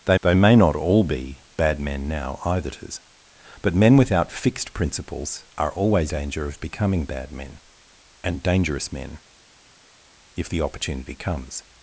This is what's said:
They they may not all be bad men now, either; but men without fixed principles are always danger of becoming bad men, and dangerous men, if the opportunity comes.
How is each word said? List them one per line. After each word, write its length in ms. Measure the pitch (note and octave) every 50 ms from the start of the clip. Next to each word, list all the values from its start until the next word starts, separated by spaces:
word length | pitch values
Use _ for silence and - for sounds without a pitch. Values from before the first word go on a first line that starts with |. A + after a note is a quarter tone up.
| _
They 120 | - F#2 F#2
they 120 | - F2 F2+
may 220 | F#2 G2+ G#2 A#2+
not 200 | A#2 F#2+ D#2 D2+
all 280 | D#2 D#2 F2 F#2+ A2 G2
be 400 | D2+ D2+ B1+ C2 C2+ C2+ - _ _ _
bad 220 | - D#2+ D#2 D2+ C#2+
men 280 | C#2+ C#2+ C#2 C#2 C2+
now, 320 | D2 D#2 D2 C2+ C2 C2+ - -
either; 260 | F2 F2+ F#2 D2+ C#2 - - - - - - _ _ _ _ _ _ _ _ - - - -
but 140 | - F2+ E2+
men 220 | F#2 G#2+ A2+ C3
without 340 | C#3 B2+ - G2 F2 E2+ -
fixed 420 | - - - C3 - - - - _
principles 720 | - F2 D2+ - - D2+ - C#2+ C#2 D2 - - - - _ _
are 160 | - D#2 D2+ -
always 400 | F2 G2 A2 G#2 F2+ D#2+
danger 380 | D2 D#2 D2 C#2+ D2 C#2+ D#2+ D2+
of 140 | D2 C#2+ -
becoming 460 | - E2 - - G#2+ G2 F#2+ F2 D2
bad 260 | C2+ C2 C2+ C2+ C#2
men, 280 | C#2 C2 C#2 C2 - - _ _ _ _ _ _ _ _ _ _ _ _ -
and 180 | F#2 E2+ C#2
dangerous 500 | - F2+ F2+ F#2+ F2+ D#2 C#2+ C#2 - -
men, 280 | - C2+ C2 B1+ C#2 - _ _ _ _ _ _ _ _ _ _ _ _ _ _ _ _ _ _ _ _ _ _ _
if 140 | - E2 -
the 120 | F2 E2
opportunity 520 | D2+ C#2 - - - - D2 C2 C2 - C2+
comes. 500 | - - G2 E2+ C#2 B1+ C2+ - - - _ _ _